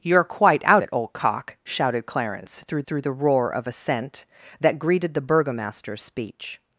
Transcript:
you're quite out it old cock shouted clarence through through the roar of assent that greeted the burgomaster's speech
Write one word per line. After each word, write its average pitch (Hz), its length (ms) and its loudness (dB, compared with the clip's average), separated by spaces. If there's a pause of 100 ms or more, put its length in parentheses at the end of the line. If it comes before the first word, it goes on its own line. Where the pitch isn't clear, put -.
you're 175 200 4
quite 170 420 4
out 202 180 6
it - 100 -6
old 117 220 -4
cock 113 500 -2
shouted 123 420 -2
clarence 101 560 -6
through 151 200 -6
through 147 200 -4
the 139 120 -4
roar 135 380 2
of 117 160 -4
assent 123 580 -4 (360)
that 156 180 2
greeted 170 360 0
the 151 60 0
burgomaster's 123 840 -2
speech - 580 -10 (180)